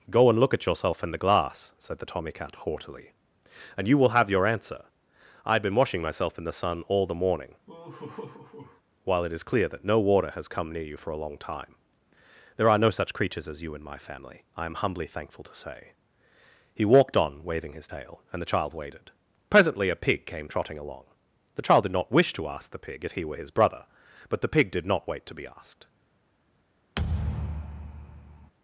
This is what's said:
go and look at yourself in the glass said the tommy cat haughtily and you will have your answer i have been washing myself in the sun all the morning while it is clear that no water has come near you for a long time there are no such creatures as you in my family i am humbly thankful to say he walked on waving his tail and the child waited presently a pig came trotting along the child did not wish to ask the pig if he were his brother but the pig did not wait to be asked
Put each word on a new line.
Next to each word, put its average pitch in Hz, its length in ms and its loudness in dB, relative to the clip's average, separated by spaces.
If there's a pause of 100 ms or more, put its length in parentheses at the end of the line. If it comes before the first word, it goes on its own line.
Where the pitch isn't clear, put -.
go 123 200 8
and 110 100 6
look 131 140 4
at - 120 -2
yourself 87 380 0
in 85 80 -4
the 82 60 -6
glass 92 600 2
said - 220 -10
the - 60 -8
tommy 82 260 -6
cat - 240 -12
haughtily 73 580 -8 (640)
and 95 100 -2
you 139 100 6
will 131 120 8
have 113 200 4
your 95 180 4
answer - 380 -4 (600)
i 110 80 2
have 110 80 2
been 98 140 0
washing 117 260 2
myself 80 360 -2
in 85 60 -12
the 80 100 -4
sun 85 340 -4
all 98 180 2
the 87 100 -6
morning 85 400 0 (1500)
while 87 220 0
it 82 80 -6
is 80 100 -8
clear 98 260 0
that - 160 -10
no 107 160 4
water 98 300 4
has - 180 -10
come 82 240 -6
near 82 100 -6
you 76 140 -10
for - 140 -10
a 78 80 -6
long 76 200 -8
time - 380 -12 (800)
there 113 120 4
are 107 100 6
no 95 120 6
such - 220 -4
creatures 85 360 -4
as 76 140 -10
you 78 120 -8
in 73 80 -12
my 71 160 -14
family 67 460 -16 (120)
i 85 100 -4
am 82 80 -8
humbly 87 320 -4
thankful - 380 -12
to - 100 -20
say - 400 -14 (760)
he 107 120 0
walked 123 320 8
on 76 260 0
waving 80 300 -6
his 76 160 -14
tail - 360 -14 (100)
and 87 100 -6
the 82 100 -4
child 80 220 0
waited 73 380 -12 (360)
presently 139 420 4
a 85 60 0
pig 92 300 -2
came 76 220 -10
trotting 82 300 -4
along 67 280 -12 (480)
the - 80 -6
child 135 220 6
did 95 80 -2
not 92 200 0
wish - 220 4
to 78 140 -6
ask 71 240 -10
the - 60 -14
pig - 260 -12
if 85 80 -6
he 90 120 -6
were 76 120 -8
his 71 140 -12
brother - 360 2 (440)
but - 120 -2
the - 60 -2
pig 110 220 2
did 85 160 -2
not 92 220 0
wait 76 180 -6
to - 80 -16
be 71 120 -12
asked - 400 -20 (2750)